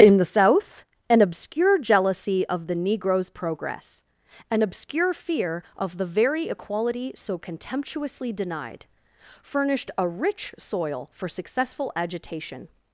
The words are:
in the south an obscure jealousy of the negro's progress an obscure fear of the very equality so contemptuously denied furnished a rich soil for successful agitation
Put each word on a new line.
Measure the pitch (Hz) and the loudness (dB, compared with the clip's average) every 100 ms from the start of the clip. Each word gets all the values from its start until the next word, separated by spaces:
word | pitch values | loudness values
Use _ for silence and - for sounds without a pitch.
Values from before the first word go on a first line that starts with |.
in | 208 196 | 10 8
the | |
south | 175 214 196 339 - - _ _ _ | 6 6 6 6 0 -20 _ _ _
an | 233 | 6
obscure | 190 170 - 294 370 392 | 6 2 -4 2 4 2
jealousy | 226 202 190 185 - 190 165 | 4 4 4 0 0 0 0
of | 175 | -4
the | 165 | -4
negro's | 175 185 214 196 190 185 | -2 0 0 0 0 -2
progress | - 170 160 143 120 - - _ _ _ - - | -6 -6 -4 -6 -8 -12 -14 _ _ _ -20 -4
an | 220 | 0
obscure | 214 - - 294 370 | 0 -2 -6 -2 -2
fear | 339 - 320 175 165 - - | -2 -4 -2 -2 -4 -10 -8
of | 190 175 | -8 -4
the | 185 | -4
very | 170 247 311 330 | 0 0 0 -4
equality | 202 - 208 233 240 262 - | -8 -6 -4 -2 -4 -8 -4
so | - 175 | -4 -4
contemptuously | - 165 - 262 285 302 285 - 254 | -8 -12 -6 -6 -6 -6 -6 -4 -6
denied | 202 185 156 123 117 - _ _ _ - - | -4 -6 -6 -8 -14 -20 _ _ _ -20 -20
furnished | - 277 277 269 - - | -6 -2 0 -2 -2 -4
a | 175 | -4
rich | 170 339 - - - | -2 -4 -4 -12 -6
soil | - 190 156 135 - | -4 -2 -2 -6 -10
for | - 180 | -10 -6
successful | - - - 254 - 277 - | -4 -4 -2 -2 -4 -6 -4
agitation | 175 175 - 160 - 127 160 _ _ | -6 -8 -10 -10 -10 -14 -16 _ _